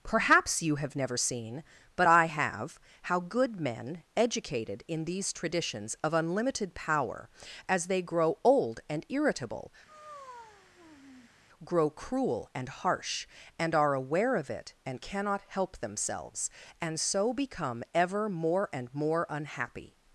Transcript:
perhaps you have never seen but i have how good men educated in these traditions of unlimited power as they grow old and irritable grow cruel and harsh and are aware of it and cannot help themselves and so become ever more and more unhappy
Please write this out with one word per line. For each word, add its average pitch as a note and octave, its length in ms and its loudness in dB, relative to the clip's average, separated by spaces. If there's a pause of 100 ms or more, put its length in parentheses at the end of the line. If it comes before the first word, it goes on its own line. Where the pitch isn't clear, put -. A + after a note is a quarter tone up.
perhaps C#4 600 4
you D3+ 140 2
have C#3 180 -6
never B2+ 220 0
seen A#2 480 -4 (320)
but F3+ 120 6
i E3+ 220 10
have C3+ 520 -2 (240)
how F3+ 160 0
good G#3+ 400 0
men B2+ 440 -4 (120)
educated D#3+ 720 -2
in D#3+ 180 -4
these F3+ 280 -4
traditions D#3 720 -4
of D#3 100 0
unlimited F3+ 640 0
power C3+ 560 -2 (360)
as F3 200 0
they F#3 160 0
grow E3 420 2
old G3 420 6
and D3+ 220 -6
irritable A3+ 640 -2 (1900)
grow D#3 260 2
cruel E3+ 680 -2
and C3 140 -4
harsh - 600 -2 (320)
and E3 120 0
are D3 220 4
aware E3 400 2
of D3 160 -2
it - 240 -8 (120)
and C3 160 -6
cannot G3+ 400 -2
help - 340 -4
themselves G2 720 -6 (320)
and D#3+ 180 -4
so G#3 360 0
become C#3 480 -4 (100)
ever G3 380 2
more E3+ 420 0
and B2+ 220 -8
more D#3 340 2
unhappy D3 720 -8 (160)